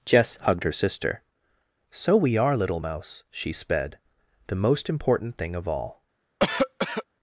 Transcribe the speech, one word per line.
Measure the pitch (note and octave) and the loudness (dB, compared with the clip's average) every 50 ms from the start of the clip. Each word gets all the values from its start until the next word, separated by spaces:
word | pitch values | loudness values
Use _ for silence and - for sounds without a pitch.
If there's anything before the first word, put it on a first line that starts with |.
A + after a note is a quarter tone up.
| _ | _
Jess | - - A#2+ A#2 - - - | 6 6 6 6 4 -4 -2
hugged | - - F#2 F2 - | 0 0 0 2 0
her | D#2+ | -2
sister. | - - - F#2+ - - - - - - _ _ _ _ _ _ _ _ _ _ _ _ _ _ | -2 0 0 -2 -2 -2 -4 -4 -4 -6 _ _ _ _ _ _ _ _ _ _ _ _ _ _
"So | - - - - G3 | -6 -4 2 4 4
we | A3+ F3 C3 A2+ | 4 4 4 2
are, | G#2+ A#2+ C#3+ C#3+ | 2 2 2 2
little | A#2 F#2+ F2 F2 | 0 0 -2 -2
mouse," | E2 D#2+ D#2+ D#2+ D#2 - - - - _ _ | -4 -4 -6 -8 -8 -10 -12 -16 -16 _ _
she | - - - E2 D#2 | -14 -8 -6 -4 -4
sped | - - - F2 D2+ C2+ C#2+ - _ _ _ _ _ _ _ _ _ _ | -4 -2 0 0 0 0 -4 -10 _ _ _ _ _ _ _ _ _ _
"the | - G2 | -6 -2
most | F#2 G2+ A#2 C#3+ D3 - - | 0 2 2 2 2 0 -4
important | D#3+ D3 - - B2 - G#2+ A#2 A#2+ | -4 -2 2 2 2 2 0 -6 -6
thing | - F2 E2 F2 | -6 -6 -6 -6
of | F2 E2+ | -6 -4
all." | F2 D#2 C#2 A#1 A1+ - _ _ _ _ _ _ _ _ _ G3+ - - - C4+ - _ _ G3 - - G#3+ - _ _ _ | -4 -4 -4 -6 -8 -12 _ _ _ _ _ _ _ _ _ -2 -2 0 -2 -2 -4 _ _ -6 -4 -4 -8 -8 _ _ _